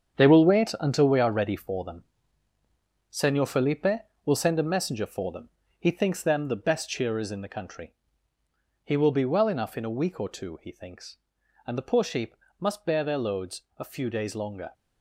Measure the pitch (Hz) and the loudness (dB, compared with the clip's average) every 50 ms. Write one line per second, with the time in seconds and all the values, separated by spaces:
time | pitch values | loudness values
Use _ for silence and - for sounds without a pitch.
0 | _ _ _ - 135 139 156 160 160 175 196 214 220 214 - - 160 143 131 - | _ _ _ 6 8 10 10 10 8 8 6 4 2 0 -4 -4 -4 -2 2 4
1 | 147 139 135 131 120 117 107 110 104 104 98 - - - 95 92 87 87 80 85 | 4 4 4 4 2 2 2 0 0 -2 -2 -6 -6 -8 -6 -6 -6 -8 -12 -14
2 | _ _ _ _ _ _ _ _ _ _ _ _ _ _ _ _ _ _ _ _ | _ _ _ _ _ _ _ _ _ _ _ _ _ _ _ _ _ _ _ _
3 | _ _ - - - 143 139 143 139 - - 139 127 139 151 - - 190 208 226 | _ _ -4 0 0 2 2 2 0 0 0 0 2 2 0 0 0 -2 -2 -2
4 | - _ _ _ _ 151 143 - - 170 165 160 156 156 185 185 - - 139 107 | -8 _ _ _ _ 0 0 2 2 0 2 2 0 0 -2 -2 -2 -4 -4 -4
5 | 101 - - - 95 90 82 - - _ _ _ _ _ _ _ - 175 175 - | -4 -6 -4 -6 -6 -6 -8 -10 -16 _ _ _ _ _ _ _ -2 -2 0 2
6 | 202 190 180 - - 165 151 147 147 139 120 98 - 165 160 156 - - - - | -2 -2 -2 -2 0 0 0 0 0 -4 -4 -2 0 -2 -2 -2 -4 -10 -4 -4
7 | 131 117 110 110 110 98 104 98 98 98 - 107 95 85 - - 85 - _ _ | -2 -2 -2 -2 -4 -4 -6 -8 -10 -10 -10 -10 -12 -10 -14 -16 -16 -16 _ _
8 | _ _ _ _ _ _ _ _ _ _ _ _ _ _ _ _ _ - 147 143 | _ _ _ _ _ _ _ _ _ _ _ _ _ _ _ _ _ -2 0 4
9 | 147 151 131 139 131 127 151 196 220 - - 127 110 - - 131 110 113 113 123 | 4 4 4 4 0 2 2 2 2 2 0 -2 -4 -6 -6 -6 -6 -4 -2 -2
10 | 160 180 - - 107 95 - - 98 87 80 - _ - - _ - 90 87 - | -2 -4 -2 -6 -8 -8 -6 -10 -10 -10 -10 -12 _ -16 -16 _ -16 -16 -16 -18
11 | - - - _ _ _ _ _ _ _ _ _ _ - 120 127 - - - 240 | -18 -20 -20 _ _ _ _ _ _ _ _ _ _ -6 -6 -6 -4 0 2 2
12 | 214 - - 135 113 - _ _ _ _ _ _ 175 208 202 - _ 165 156 156 | 2 0 -4 -4 -4 -6 _ _ _ _ _ _ -4 -4 -4 -4 _ -2 0 0
13 | 151 147 147 139 120 104 101 95 92 90 - - _ _ _ - 139 - - - | 0 -2 -2 -2 -2 -2 -2 -4 -6 -8 -12 -16 _ _ _ -16 -14 -12 -8 -6
14 | 131 117 104 110 110 104 98 110 104 104 101 92 85 82 - _ _ _ _ _ | -4 -2 -2 -2 -4 -4 -4 -6 -6 -6 -8 -10 -12 -12 -14 _ _ _ _ _